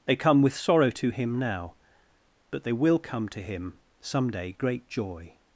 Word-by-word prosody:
They 130 - +4
come 150 0 +6
with 135 0 +4
sorrow 160 -7 +5
to 125 - -1
him 120 0 -3
now, 95 -10 -4 0.7
but - - -7
they 120 - -2
will 160 +7 +4
come 115 -9 -6
to 105 - -11
him 90 -3 -9 0.2
some 130 -3 -1
day 90 -4 -7
great 125 +2 -3
joy." 90 -10 -8
120 Hz, 185 wpm, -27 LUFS, 95-135 Hz, 0.7 s, come